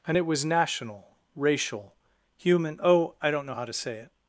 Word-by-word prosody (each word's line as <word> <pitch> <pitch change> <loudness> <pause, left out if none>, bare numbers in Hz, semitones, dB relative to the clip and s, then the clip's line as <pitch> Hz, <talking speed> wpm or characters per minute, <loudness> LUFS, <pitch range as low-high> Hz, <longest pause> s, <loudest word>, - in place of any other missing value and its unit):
And 165 +1 +1
it 180 -1 +3
was 155 -2 0
National, 135 -11 -1 0.3
Racial, 140 -8 -1 0.4
Human 165 -3 +2
oh, 175 -2 +4
I 150 -1 +2
don't 145 -1 -3
know 130 - -8
how 120 0 -7
to 115 - -12
say 120 -3 -5
it. 115 - -17
150 Hz, 195 wpm, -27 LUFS, 120-165 Hz, 0.4 s, oh